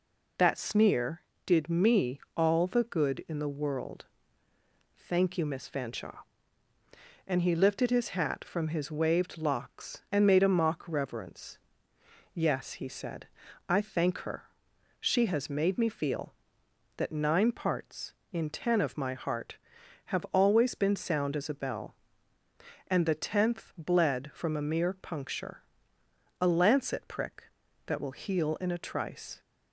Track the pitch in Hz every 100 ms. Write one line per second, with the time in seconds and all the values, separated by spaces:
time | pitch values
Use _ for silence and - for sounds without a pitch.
0 | _ _ _ - 180 - - 208 214 127
1 | 123 165 _ _ - 165 156 170 208 233
2 | 123 135 - - 160 165 180 240 233 165
3 | 143 135 - 151 147 139 147 135 - -
4 | - _ _ _ _ _ _ _ _ _
5 | - 175 185 185 151 135 - 139 120 -
6 | - - - _ _ _ _ _ _ -
7 | - - - 180 175 165 196 202 247 247
8 | - 180 143 - - 175 156 160 139 151
9 | 160 170 170 - 156 127 123 - - -
10 | _ 202 202 185 196 180 160 160 - 156
11 | 139 117 95 - - - _ _ _ _
12 | _ - _ 175 160 135 - - 131 -
13 | 120 - - _ - - - 180 208 -
14 | 175 180 - - - _ _ _ _ _
15 | - 240 226 160 - 143 165 190 226 -
16 | 147 120 - _ _ _ _ _ _ -
17 | 160 151 151 165 226 233 185 127 - -
18 | - _ _ 170 156 - 233 233 143 -
19 | 131 131 - 117 - - _ - - -
20 | - 185 - 180 196 214 247 - 196 202
21 | - 151 143 135 135 139 135 107 113 _
22 | _ _ _ _ _ _ - - _ 180
23 | 160 156 - 202 226 233 - - 160 180
24 | 160 131 139 - 165 151 147 160 175 196
25 | - 156 135 - - - _ _ _ _
26 | _ _ _ _ 180 170 180 269 - -
27 | _ - - - - _ _ _ - 160
28 | 135 135 - 185 151 156 180 175 - 143
29 | 113 - - - _ _ _